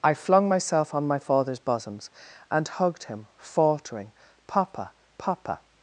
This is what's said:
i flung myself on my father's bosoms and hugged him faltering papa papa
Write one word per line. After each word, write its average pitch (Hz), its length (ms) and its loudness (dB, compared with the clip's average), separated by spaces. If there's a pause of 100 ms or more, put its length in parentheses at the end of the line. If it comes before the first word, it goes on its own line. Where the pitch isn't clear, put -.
i 151 100 4
flung 190 360 4
myself 180 480 0
on 147 120 0
my 143 120 0
father's 131 400 0
bosoms 110 500 -4 (400)
and 156 180 0
hugged - 380 -2
him 107 220 -12 (100)
faltering 143 720 0 (360)
papa - 440 -4 (260)
papa 143 440 -6 (220)